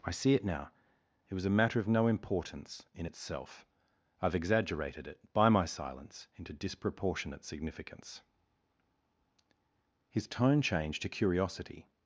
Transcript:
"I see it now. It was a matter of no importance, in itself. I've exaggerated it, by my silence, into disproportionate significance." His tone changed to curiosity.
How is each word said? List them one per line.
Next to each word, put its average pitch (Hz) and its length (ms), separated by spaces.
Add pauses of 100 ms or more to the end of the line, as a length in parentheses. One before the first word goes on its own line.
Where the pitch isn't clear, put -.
"I 92 80
see 135 220
it - 100
now. 78 280 (580)
It - 40
was 92 120
a 98 100
matter 113 240
of 101 80
no 113 200
importance, - 880
in 85 120
itself. - 640 (560)
I've 87 140
exaggerated 82 720
it, - 120 (140)
by 107 160
my 101 160
silence, 69 640 (100)
into - 160
disproportionate 85 920
significance." - 760 (1900)
His 110 160
tone 139 340
changed 78 420
to - 60
curiosity. - 760 (180)